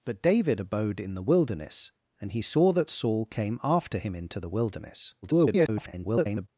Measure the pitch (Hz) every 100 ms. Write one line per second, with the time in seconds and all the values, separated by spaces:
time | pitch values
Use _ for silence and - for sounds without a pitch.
0 | - 104 165 226 170 104 92 107 107 104
1 | 98 92 95 180 147 80 76 - - _
2 | _ _ 101 110 - 151 185 175 156 -
3 | 120 110 113 - 104 120 135 170 - 92
4 | 104 87 85 98 87 98 117 82 - -
5 | - _ 95 165 147 180 156 107 - 90
6 | 90 117 127 104 92